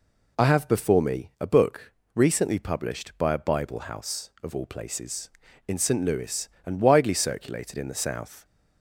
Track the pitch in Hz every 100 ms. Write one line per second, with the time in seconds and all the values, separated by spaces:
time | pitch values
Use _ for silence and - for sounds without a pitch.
0 | _ _ _ - 127 151 - 113 - 95
1 | 73 64 - _ 92 139 - - - _
2 | _ 117 143 - - 98 - 82 60 -
3 | - _ 80 78 - 76 71 60 - 53
4 | - - - _ 82 71 65 62 57 -
5 | 60 - - _ _ _ - 92 - 120
6 | 90 69 62 - - _ - 92 117 147
7 | 123 90 - - - 58 - 71 67 65
8 | - 58 57 - _ _ _ _